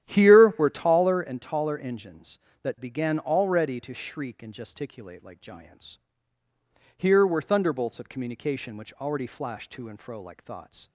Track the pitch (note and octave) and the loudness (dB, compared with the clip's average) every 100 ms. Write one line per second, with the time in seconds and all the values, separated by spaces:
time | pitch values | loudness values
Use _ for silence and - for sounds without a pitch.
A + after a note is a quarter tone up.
0 | _ G#3 G3+ G#3 A3+ - D3 - E3+ E3 | _ 4 10 12 10 6 -2 0 2 4
1 | F#3 F#3 - B2+ - D#3 D3+ D3 B2+ A#2 | 4 0 -4 -10 -6 -4 -4 -6 -8 -10
2 | G2 D#2+ - - _ _ C3+ A#2+ B2 A#2+ | -14 -20 -20 -20 _ _ -10 -8 -10 -4
3 | D#3+ D#3 C3+ E3 G3 F3 D3+ B2 - B2+ | -2 -2 -2 0 2 0 0 -6 -10 -14
4 | - - C3+ - A2 G#2+ A2 - C#3+ - | -12 -10 -12 -12 -16 -14 -16 -12 -12 -12
5 | G2 F2 F#2+ F2 - F2+ - - - - | -18 -18 -20 -20 -20 -20 -20 -20 -20 -20
6 | _ _ _ _ _ _ _ _ _ _ | _ _ _ _ _ _ _ _ _ _
7 | F#3 G3 G3 D#3+ - G3+ F3 B2+ A#2 - | 4 4 4 0 0 0 0 -2 -4 -6
8 | A#2 C3+ B2 A#2 D3+ C3+ - G#2 G#2+ - | -12 -8 -8 -6 -6 -6 -8 -14 -16 -10
9 | C#3+ D3 B2 - C3 G#2+ - - A2+ G#2 | -6 -6 -8 -8 -10 -10 -14 -14 -14 -14
10 | - A2+ F2+ E2+ - G2 D#2+ - - | -16 -14 -16 -18 -16 -16 -14 -20 -20